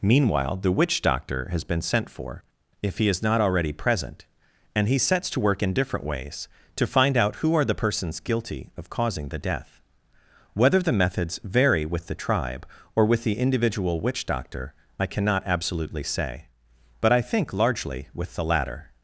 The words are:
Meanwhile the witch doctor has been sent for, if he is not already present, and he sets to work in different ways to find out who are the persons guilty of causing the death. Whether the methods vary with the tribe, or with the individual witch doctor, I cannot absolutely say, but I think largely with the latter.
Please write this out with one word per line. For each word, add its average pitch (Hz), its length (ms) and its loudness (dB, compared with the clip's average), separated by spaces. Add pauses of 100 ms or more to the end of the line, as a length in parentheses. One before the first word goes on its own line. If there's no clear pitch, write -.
Meanwhile 95 560 4
the 95 140 2
witch 147 300 0
doctor 65 500 -2
has 82 120 -2
been 85 180 -2
sent - 280 -2
for, 64 340 -10 (380)
if 101 160 -4
he 110 100 2
is 92 140 0
not 110 180 2
already 92 320 2
present, 80 540 -4 (500)
and 104 120 2
he 131 100 2
sets 180 340 0
to - 80 -2
work 101 220 2
in 95 140 2
different 127 300 -2
ways 71 420 -6 (300)
to 117 100 2
find 135 280 2
out 107 220 2
who 160 180 0
are 151 100 2
the 107 100 0
persons 92 460 -2
guilty 95 580 -4
of 82 120 -12
causing 95 380 -2
the 76 120 -6
death. 85 420 -6 (720)
Whether 135 260 4
the 175 140 0
methods 90 500 0
vary 98 420 2
with 82 220 -4
the - 80 -4
tribe, 67 500 -2 (300)
or 110 100 6
with 113 180 2
the 107 140 0
individual 110 600 0
witch 113 260 -4
doctor, 67 480 -6 (240)
I 98 80 2
cannot 101 400 0
absolutely 82 580 -2
say, 67 420 -6 (560)
but 220 100 4
I 123 100 4
think 196 300 -2
largely 113 640 -2
with - 220 -6
the 82 100 -2
latter. 69 460 -2 (120)